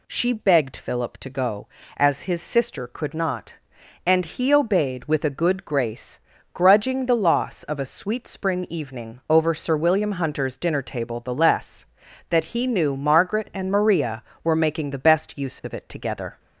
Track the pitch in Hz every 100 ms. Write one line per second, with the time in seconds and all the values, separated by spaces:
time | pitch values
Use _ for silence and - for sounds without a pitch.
0 | _ - 240 226 - 170 135 - - 123
1 | 120 - 135 135 123 104 - - - -
2 | 147 139 - 170 - 233 240 - 123 -
3 | 147 156 160 117 - - _ _ - _
4 | - 185 175 - 254 285 233 185 139 127
5 | - 151 151 135 165 190 - 143 120 113
6 | - - _ _ _ - 180 208 262 262
7 | 247 240 185 139 120 - - 143 135 -
8 | 190 240 - - 196 180 180 165 143 131
9 | 113 120 - 160 160 156 - 156 165 196
10 | 208 175 160 147 135 - 175 151 135 127
11 | 117 117 123 127 160 113 - - - _
12 | - - _ 165 160 233 254 220 151 135
13 | 147 156 185 214 - 190 190 202 214 185
14 | 120 110 _ - 165 160 160 151 147 135
15 | 160 160 - - 135 - - 113 _ -
16 | 113 107 92 - _ _